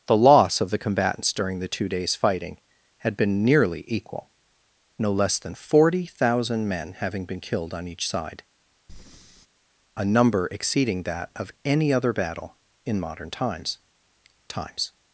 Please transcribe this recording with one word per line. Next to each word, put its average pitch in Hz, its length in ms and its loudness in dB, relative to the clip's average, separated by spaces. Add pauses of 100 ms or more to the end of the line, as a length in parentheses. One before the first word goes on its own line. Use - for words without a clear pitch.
The 110 100 6
loss 120 440 8
of 95 100 0
the 107 80 -2
combatants 98 520 0
during 95 280 -4
the 92 80 -4
two - 200 -4
days' 90 280 -4
fighting 85 440 -2 (400)
had 110 160 -4
been 101 300 0
nearly 110 420 2
equal, - 440 -8 (680)
no 107 140 0
less 98 260 2
than - 180 -10
forty 165 520 4
thousand 117 640 0
men 90 300 -4
having 95 280 -4
been 92 140 -8
killed 87 340 -6
on 87 140 -8
each 85 200 -8
side, - 360 -8 (1500)
a 101 80 -4
number 104 480 2
exceeding 110 500 -2
that 85 320 -6
of - 180 -10 (120)
any 147 280 2
other 123 200 2
battle 82 440 -6 (300)
in 107 140 -2
modern 80 300 -8
times 87 480 -6 (680)
times. - 460 -8 (220)